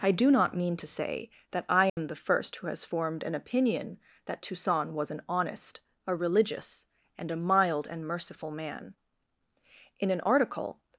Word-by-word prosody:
I 195 - +6
do 245 +9 +6
not 260 -8 +5
mean 175 -1 0
to 155 - -5
say 225 +8 -2 0.2
that 180 - -3
I 185 +1 +7
am 165 -5 -1
the - - -7
first - - 0
who - - -9
has - - -2
formed 160 -1 -2
an 160 - -3
opinion 245 - 0 0.3
that - - -6
Toussaint 175 -5 0
was 150 -1 -3
an 155 - -7
honest, 180 +1 -1 0.3
a 185 - +1
religious, 185 +6 +1 0.3
and 165 - -7
a 165 - -2
mild 175 -3 +4
and 165 -1 -8
merciful 170 -2 -5
man. 150 -11 -8 1.1
In 200 -1 +1
an 180 -3 +1
article 255 +6 +2
175 Hz, 175 wpm, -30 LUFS, 160-190 Hz, 1.1 s, I